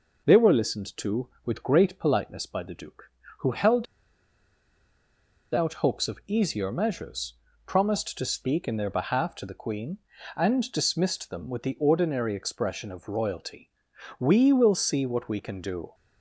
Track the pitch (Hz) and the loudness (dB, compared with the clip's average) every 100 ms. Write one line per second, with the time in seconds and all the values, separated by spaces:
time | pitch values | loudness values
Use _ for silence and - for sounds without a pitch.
0 | _ _ - 202 226 131 107 107 98 - | _ _ 6 8 8 4 2 -6 -10 -8
1 | 101 110 127 _ - 110 - 143 190 - | -4 -4 -6 _ -6 -4 2 4 4 2
2 | 156 110 - 95 - 95 87 85 - - | 0 0 -2 -12 -8 -8 -8 -12 -14 -18
3 | - _ - - 131 - 214 247 - _ | -20 _ -20 -4 -4 2 2 2 -2 _
4 | _ _ _ _ _ _ _ _ _ _ | _ _ _ _ _ _ _ _ _ _
5 | _ _ _ _ _ - 160 - 139 - | _ _ _ _ _ -2 -2 0 0 0
6 | - - - 214 190 107 95 127 220 - | -8 -8 -4 0 0 0 -4 -2 -4 -4
7 | - - - _ _ _ - 190 208 208 | -10 -10 -12 _ _ _ 0 2 2 -2
8 | - - 131 - 127 151 - 110 101 92 | -4 -6 -6 -4 -2 -2 -2 -2 -2 -2
9 | - 131 170 - - 92 113 104 120 202 | -2 -2 -2 -6 -14 -10 -6 -6 -6 -10
10 | _ - - - 180 262 - - - - | _ -20 -14 -2 0 0 -2 -2 -2 0
11 | 180 - - 87 123 123 135 127 147 156 | -2 -2 -10 -10 -8 -4 -4 0 2 4
12 | 147 135 113 101 - - 104 - 107 90 | 2 0 -2 -4 -8 -4 -4 -4 -10 -10
13 | - 104 110 85 - - _ _ _ - | -6 -2 -2 -4 -10 -16 _ _ _ -20
14 | - - 127 214 269 262 233 185 - 143 | -20 -2 4 6 6 6 4 4 0 -2
15 | 131 120 - 104 - 98 92 90 - _ | -2 -4 -2 -6 -4 -8 -6 -6 -8 _
16 | _ _ | _ _